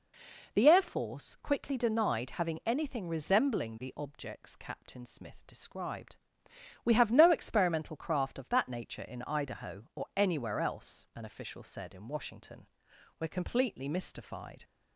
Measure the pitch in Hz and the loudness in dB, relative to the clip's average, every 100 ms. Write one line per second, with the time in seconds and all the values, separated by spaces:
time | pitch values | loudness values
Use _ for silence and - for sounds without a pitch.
0 | _ - - - - - 262 359 - 156 | _ -20 -20 -20 -2 6 8 8 6 -4
1 | 110 139 - - - 285 - 262 233 220 | -4 -6 -8 -10 -2 -2 0 0 0 2
2 | 196 113 127 - 165 160 - 262 311 240 | 2 0 -2 -2 -2 -2 -2 -2 -2 -4
3 | 175 165 - 196 277 214 113 113 131 - | -4 -2 4 4 4 0 -4 -6 -8 -8
4 | 147 - 110 107 - - - - - 127 | -10 -8 -12 -10 -12 -12 -10 -10 -10 -12
5 | 123 - - - - - - 185 170 104 | -10 -10 -12 -16 -14 -12 -10 -6 -6 -6
6 | - - _ _ _ - - - - 220 | -10 -20 _ _ _ -20 -20 -4 4 6
7 | 220 247 339 339 - 220 180 165 156 151 | 8 8 8 8 2 2 2 0 -4 -12
8 | - 151 135 - 123 247 - 120 117 - | -2 0 0 -4 0 0 0 -6 -6 -10
9 | - 123 - 151 135 - 101 87 113 - | -8 -8 -4 -2 -2 -6 -8 -10 -12 -8
10 | - - 196 160 117 110 160 78 - - | -6 0 2 2 -2 0 -2 -4 -6 -8
11 | - 117 110 - 120 107 107 - 90 92 | -8 -12 -12 -10 -10 -8 -8 -8 -8 -10
12 | 110 147 - - - 87 - _ _ - | -6 -6 -6 -12 -14 -16 -18 _ _ -20
13 | - _ 160 - 175 240 262 - 139 175 | -20 _ -4 -4 0 0 0 -2 -4 -2
14 | - - - 92 101 - - _ _ | -2 -6 -8 -10 -8 -14 -20 _ _